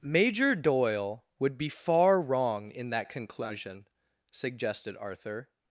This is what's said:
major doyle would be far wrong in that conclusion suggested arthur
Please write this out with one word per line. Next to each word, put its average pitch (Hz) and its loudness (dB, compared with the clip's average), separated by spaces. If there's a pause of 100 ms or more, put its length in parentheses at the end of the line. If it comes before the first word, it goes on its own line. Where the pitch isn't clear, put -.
major 220 4
doyle 117 0 (120)
would 135 0
be 147 -4
far 175 4
wrong 123 -2
in 123 -8
that 113 -4
conclusion 104 -10 (440)
suggested 117 -6
arthur 107 -10 (200)